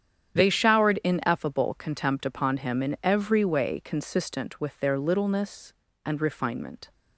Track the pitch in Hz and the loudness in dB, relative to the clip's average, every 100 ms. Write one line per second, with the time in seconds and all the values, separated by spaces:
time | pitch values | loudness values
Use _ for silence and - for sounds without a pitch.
0 | _ _ _ 165 190 - 226 220 208 196 | _ _ _ 2 2 4 4 6 4 2
1 | 180 180 - 170 151 139 127 - - 143 | 0 0 2 0 0 0 -2 -2 -8 -2
2 | 139 135 135 - 135 135 127 123 135 - | -2 0 -4 -2 -2 0 -2 -2 -2 -2
3 | 175 208 202 214 202 151 120 78 - 151 | 0 0 2 2 2 0 0 -4 -4 -6
4 | - 185 - - 117 - 147 _ 143 139 | -2 -4 -2 -6 -8 -6 -8 _ -2 0
5 | 147 190 202 196 202 - - _ _ _ | 0 0 0 -2 -4 -10 -20 _ _ _
6 | - 147 151 - 123 113 69 - - _ | -6 -2 -2 -2 -4 -4 -10 -14 -20 _
7 | _ | _